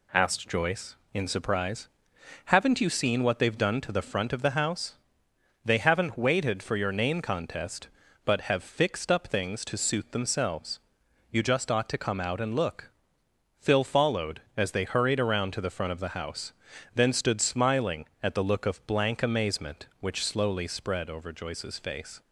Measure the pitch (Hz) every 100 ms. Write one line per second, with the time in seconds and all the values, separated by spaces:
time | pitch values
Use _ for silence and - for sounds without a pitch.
0 | _ 92 92 - - 90 85 98 - -
1 | _ 104 92 95 95 95 90 107 - _
2 | _ _ - - - 185 269 247 185 -
3 | 131 120 120 117 117 110 101 120 - 95
4 | - 98 113 127 135 139 151 175 - -
5 | _ _ _ _ _ _ 110 113 151 170
6 | 175 123 123 175 143 95 - 107 98 98
7 | 123 170 - 90 85 82 87 - - _
8 | _ _ - 101 - 95 - - - -
9 | - 175 - 104 92 107 - 107 - 107
10 | - 120 123 - 113 80 - - _ _
11 | _ _ _ 113 113 127 - 110 110 -
12 | - 98 90 92 110 117 160 - - _
13 | _ _ _ _ _ _ - 139 131 143
14 | 151 104 78 80 _ - 98 101 92 123
15 | 127 135 117 104 95 92 92 - 92 87
16 | 90 92 76 - - _ - - - -
17 | 123 123 123 110 - 123 123 135 107 78
18 | 78 _ 98 101 95 101 104 - - 107
19 | 104 117 120 113 107 - 76 73 - _
20 | 95 - - 110 104 92 87 - - 92
21 | 82 80 82 80 85 85 78 - 90 67
22 | - - _